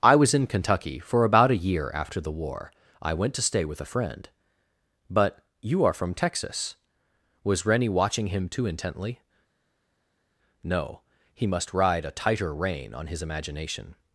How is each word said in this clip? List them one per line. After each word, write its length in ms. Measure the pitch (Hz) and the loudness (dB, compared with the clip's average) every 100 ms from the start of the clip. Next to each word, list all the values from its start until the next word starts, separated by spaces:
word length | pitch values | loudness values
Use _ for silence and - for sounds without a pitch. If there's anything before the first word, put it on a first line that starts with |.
"I 120 | 117 | 8
was 180 | 147 139 | 8 6
in 140 | 143 131 | 4 0
Kentucky 500 | 101 90 95 80 65 | -2 2 0 0 -10
for 260 | - 120 | -2 2
about 280 | 110 110 127 | 6 6 6
a 60 | 110 | 4
year 340 | 92 87 69 | 0 -2 -2
after 260 | 76 76 95 | -4 -6 -6
the 120 | 78 | -6
war. 400 | 80 76 - - _ _ _ | -6 -6 -8 -12 _ _ _
I 100 | 78 | -4
went 220 | 82 113 | 0 -2
to 60 | 135 | -2
stay 240 | - 101 | -2 0
with 140 | 78 76 | -2 -6
a 120 | 78 | -4
friend," 380 | 123 98 - - _ _ _ _ _ _ _ _ | -2 -2 -6 -16 _ _ _ _ _ _ _ _
"But 340 | 95 101 - _ _ | 2 2 0 _ _
you 240 | 110 180 | -4 2
are 80 | 120 | 2
from 220 | - 90 | 2 -4
Texas?" 600 | - 175 - - - - - _ _ _ _ _ _ | 0 -2 -2 -8 -8 -10 -12 _ _ _ _ _ _
Was 240 | 98 92 107 | 0 0 2
Rennie 280 | 113 120 | 2 2
watching 320 | 90 98 - 101 | 2 2 0 -2
him 220 | 98 90 | -2 -4
too 160 | - | -4
intently? 560 | 117 87 90 80 101 123 _ _ _ _ _ _ _ _ _ _ _ _ _ _ | -4 -4 -6 -6 -8 -8 _ _ _ _ _ _ _ _ _ _ _ _ _ _
No, 380 | 82 90 65 57 _ _ _ | -4 -4 -4 -12 _ _ _
he 120 | _ 110 | _ -2
must 280 | 87 - | -2 -2
ride 320 | 92 95 87 78 | 0 2 0 -4
a 60 | |
tighter 420 | - - 110 90 | -2 -2 0 -2
rein 400 | 73 92 76 58 | -2 -4 -4 -10
on 140 | 58 78 | -12 -10
his 140 | 85 | -8
imagination. 760 | 80 76 76 73 78 - - - _ | -6 -6 -8 -8 -8 -10 -12 -20 _